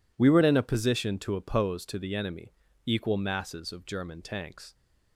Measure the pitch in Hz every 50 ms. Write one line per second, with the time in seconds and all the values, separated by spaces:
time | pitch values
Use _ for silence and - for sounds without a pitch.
0 | _ _ _ - 120 135 151 170 165 151 147 131 120 - 131 113 107 123 120 -
1 | - 107 98 98 - - 101 95 - - - 113 107 95 90 87 - - - 98
2 | 92 95 98 104 104 95 85 80 82 - _ _ _ _ _ _ _ - 113 113
3 | - 110 104 98 98 98 95 95 90 - - 82 82 - - 90 92 - 101 95
4 | 90 85 80 82 - - 110 101 87 78 - - - - _ _ _ _ _ _
5 | _ _ _